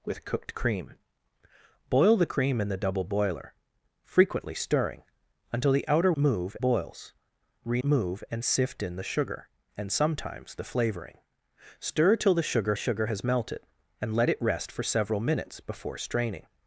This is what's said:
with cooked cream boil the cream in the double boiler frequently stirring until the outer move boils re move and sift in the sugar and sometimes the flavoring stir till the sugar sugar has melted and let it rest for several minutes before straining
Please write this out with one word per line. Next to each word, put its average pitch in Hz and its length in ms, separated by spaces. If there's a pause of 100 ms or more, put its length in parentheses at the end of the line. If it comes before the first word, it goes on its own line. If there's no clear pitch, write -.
with - 220
cooked - 300
cream 98 400 (960)
boil 185 260
the 180 80
cream 131 340
in 101 100
the 98 140
double 95 200
boiler 98 500 (500)
frequently - 520
stirring - 480 (480)
until 131 200
the 139 160
outer 170 280
move 104 420
boils - 560 (500)
re 120 200
move 110 480
and 117 140
sift - 360
in 90 140
the 92 80
sugar - 460 (280)
and 101 140
sometimes - 640
the - 80
flavoring 110 560 (600)
stir 175 340
till 196 200
the 165 80
sugar 107 320
sugar 110 300
has 107 180
melted 123 420 (360)
and 113 140
let 117 140
it - 120
rest 104 300
for - 120
several 107 360
minutes 127 400
before - 380
straining 117 480 (220)